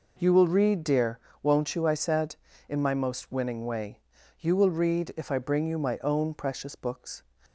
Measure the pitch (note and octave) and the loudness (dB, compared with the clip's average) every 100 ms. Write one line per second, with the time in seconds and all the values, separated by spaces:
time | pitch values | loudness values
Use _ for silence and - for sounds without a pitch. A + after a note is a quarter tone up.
0 | _ _ F3+ F3+ F3 F#3 G#3 G3 D#3 C3+ | _ _ 4 6 6 4 2 2 2 2
1 | A#2 A#2 _ _ D3 D3 D3+ E3+ D#3+ D3+ | 2 -2 _ _ 2 2 2 0 0 0
2 | - D#3 D#3 - _ - - D3 C#3+ C3+ | 0 0 -2 -8 _ -20 -6 -2 0 0
3 | C3 A#2+ - C3 B2 A#2 A#2 A2+ G#2 G#2+ | -2 -4 -6 -4 -2 -4 -4 -4 -6 -12
4 | _ _ _ _ D#3+ F#3 G3 E3 E3+ E3+ | _ _ _ _ -2 2 2 2 0 0
5 | E3 - - C3 B2+ D3 D#3+ D#3+ C#3 A#2 | -4 -8 -4 -4 0 -2 0 -2 -2 -2
6 | C#3+ D3+ D#3 D#3 C#3 C3 C#3+ - B2 B2 | -2 0 -2 -4 -6 -6 -12 -6 -8 -6
7 | - - _ _ _ | -14 -18 _ _ _